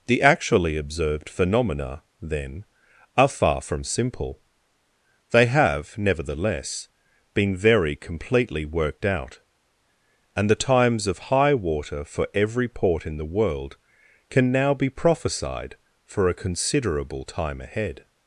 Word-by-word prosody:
The 120 0 +3
actually 120 - +5
observed 75 0 -4
phenomena, 90 - -1 0.2
then, 80 +3 -7 0.5
are - - +8
far - - +1
from 70 - -6
simple; 90 - -3 0.9
they 120 +1 +8
have, 120 - +2
nevertheless, 100 -3 -2 0.5
been 100 -2 +1
very 95 -7 +4
completely 85 - -2
worked 75 +3 -4
out, 90 -11 -3 0.9
and 100 +1 +1
the 110 - +3
times 120 -5 +3
of 90 -4 -5
high 140 +2 +6
water 75 - -4
for - - -4
every 115 +5 +1
port - - -1
in 75 -1 -7
the 80 - -7
world 75 -7 -2 0.5
can 125 -1 +4
now 135 +2 +3
be 135 0 0
prophesied 65 - -1 0.3
for 90 - +1
a - - -4
considerable 75 - -2
time 70 -2 -6
ahead. 60 - -7
90 Hz, 125 wpm, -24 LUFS, 75-120 Hz, 0.9 s, are